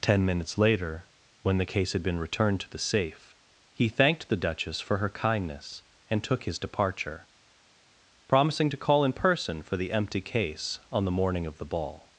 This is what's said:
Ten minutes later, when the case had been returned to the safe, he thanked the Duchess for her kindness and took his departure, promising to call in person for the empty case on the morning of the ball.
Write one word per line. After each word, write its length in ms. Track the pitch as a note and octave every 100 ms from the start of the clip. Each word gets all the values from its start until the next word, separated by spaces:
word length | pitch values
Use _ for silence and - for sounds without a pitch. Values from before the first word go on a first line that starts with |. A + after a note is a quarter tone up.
Ten 240 | - G2+
minutes 320 | F#2+ F2 E2+ -
later, 480 | G#2+ G#2+ E2+ D#2+ - _ _ _
when 160 | - F#2+
the 60 |
case 280 | F#2 G#2 F#2
had 100 | F#2
been 160 | F2 F2
returned 440 | E2 - G#2+ G2
to 80 | -
the 80 | -
safe, 580 | - A2 E2 - - _ _ _ _
he 160 | - A#2+
thanked 400 | - C#3 E3 -
the 60 | G2+
Duchess 440 | E2+ E2 - D#2
for 160 | - G2
her 140 | G2+
kindness 720 | - A2+ A2 F2 D2 - - _ _ _
and 140 | A2
took 200 | - B2+
his 140 | - -
departure, 720 | - - F#2+ - - D#2+ - _ _ _ _ _ _ _ _ _ -
promising 420 | C3 D3+ - D3+
to 80 | C#3
call 280 | - D3
in 80 | C#3
person 500 | B2+ F#3+ F3 - D#2+
for 140 | - F#2+
the 160 | F#2
empty 280 | G#2+ G2+ G2
case 600 | - A#2 F2 D2+ - - -
on 140 | A#2+
the 120 | F#2+ F2+
morning 300 | F#2 F2+ E2
of 100 | D2+
the 80 |
ball. 460 | D2+ E2+ C#2+ D#2 -